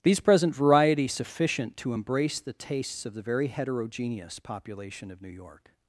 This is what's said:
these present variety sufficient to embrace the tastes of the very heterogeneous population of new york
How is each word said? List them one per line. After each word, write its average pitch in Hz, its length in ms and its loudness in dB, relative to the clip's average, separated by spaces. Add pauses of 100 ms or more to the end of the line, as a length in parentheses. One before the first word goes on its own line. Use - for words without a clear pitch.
these 196 160 4
present 170 360 6
variety 143 520 6
sufficient - 680 -4
to 123 160 -4
embrace 127 480 -2
the 127 140 -12
tastes - 500 -8
of 107 100 -10
the 107 80 -10
very 123 260 0
heterogeneous 120 920 -6
population 101 720 -12
of 90 80 -16
new 95 100 -14
york 87 420 -18 (160)